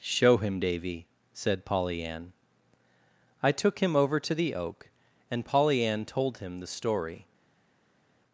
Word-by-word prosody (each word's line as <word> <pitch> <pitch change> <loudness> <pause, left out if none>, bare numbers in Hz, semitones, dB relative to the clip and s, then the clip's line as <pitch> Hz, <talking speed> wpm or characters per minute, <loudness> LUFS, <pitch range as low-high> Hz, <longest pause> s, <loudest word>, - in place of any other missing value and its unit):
"Show 125 -1 +6
him, 100 -4 -3
Davy," 85 -1 -3 0.3
said 95 -3 -2
Polly 90 -4 -1
Ann. 85 +2 -9 1.1
I 135 - +6
took 200 +8 +1
him 180 -5 +2
over 140 +2 +4
to 165 - -2
the 165 -3 -1
oak, 85 -1 -7 0.4
and 120 -1 -3
Polly 140 -3 +4
Ann 110 -1 -1
told 130 -1 -2
him 90 -2 -9
the 90 - -10
story. 90 -5 -4
110 Hz, 145 wpm, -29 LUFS, 90-140 Hz, 1.1 s, Show